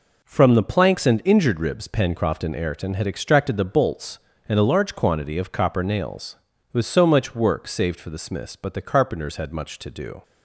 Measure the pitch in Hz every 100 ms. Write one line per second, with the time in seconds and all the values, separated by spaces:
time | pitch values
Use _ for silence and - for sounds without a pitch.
0 | _ _ _ - 131 113 101 - 185 185
1 | 135 110 185 214 156 80 80 65 - -
2 | 90 85 85 78 82 73 82 73 95 98
3 | 101 - - 147 - 104 92 156 101 -
4 | - - _ _ - 107 107 180 196 -
5 | 104 78 71 80 92 - 90 92 92 104
6 | 67 50 - - _ _ _ 120 110 180
7 | 175 147 - 117 110 80 - - 90 85
8 | - 78 - 87 57 - 95 98 - 139
9 | 127 82 76 - 76 78 73 - - -
10 | 60 - _ _